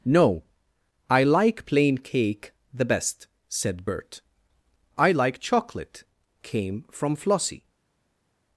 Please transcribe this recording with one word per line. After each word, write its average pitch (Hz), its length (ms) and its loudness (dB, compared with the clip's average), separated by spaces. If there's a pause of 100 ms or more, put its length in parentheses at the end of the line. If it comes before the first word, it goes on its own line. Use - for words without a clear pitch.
"No, 131 360 4 (720)
I 131 100 4
like 190 460 2
plain 143 320 2
cake 113 560 -4 (180)
the 123 140 -2
best," - 420 -4 (220)
said 95 380 -6
Bert. - 340 -8 (800)
"I 165 140 4
like 131 280 0
chocolate," - 640 -4 (380)
came 101 500 -6
from 147 240 -4
Flossie. - 480 -4 (920)